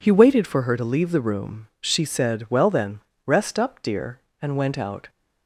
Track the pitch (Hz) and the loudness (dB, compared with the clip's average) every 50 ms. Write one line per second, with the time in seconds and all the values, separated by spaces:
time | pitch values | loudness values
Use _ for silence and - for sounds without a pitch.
0 | - 214 202 185 226 269 277 240 170 - - 139 123 127 120 120 120 117 127 151 | 4 4 8 8 8 8 8 2 0 0 -2 -2 0 0 -2 -2 -2 -2 -2 -2
1 | 180 175 170 156 117 110 104 98 107 - 110 110 110 _ _ _ - - - - | -2 0 -2 -2 -2 -2 -4 -4 -6 -10 -12 -14 -16 _ _ _ -6 -4 -2 -2
2 | 160 - - - 131 117 113 107 113 - 123 127 160 208 185 139 104 98 104 107 | -2 -4 -2 -2 -2 -2 -2 -4 -4 -2 2 2 2 2 2 -2 -4 -4 -10 -14
3 | _ _ _ _ _ - 143 196 208 - - - 220 - _ _ - 123 104 95 | _ _ _ _ _ 0 0 0 0 -2 -4 -4 -4 -4 _ _ -6 -6 -6 -4
4 | 65 120 123 _ _ _ _ _ - 143 139 139 135 135 139 143 104 101 101 - | -6 -8 -12 _ _ _ _ _ -8 -6 -4 -4 -4 -4 -4 -6 -8 -8 -8 -12
5 | - - _ _ _ _ _ _ _ | -14 -20 _ _ _ _ _ _ _